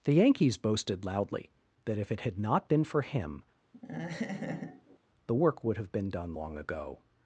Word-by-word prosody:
The 145 - +4
Yankees 170 - +7
boasted 105 -2 0
loudly 100 +1 -3 0.3
that 110 -1 -1
if 100 +1 -4
it 110 - -2
had 100 - -3
not 175 - +2
been 155 0 +5
for 150 -1 +1
him, 75 - -5 1.8
the 115 - +2
work 160 +4 +4
would 110 -2 +1
have 105 -5 -7
been 100 -3 -2
done 85 -3 -6
long 80 -1 -8
ago. 75 - -7
110 Hz, 165 wpm, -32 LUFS, 95-145 Hz, 1.8 s, Yankees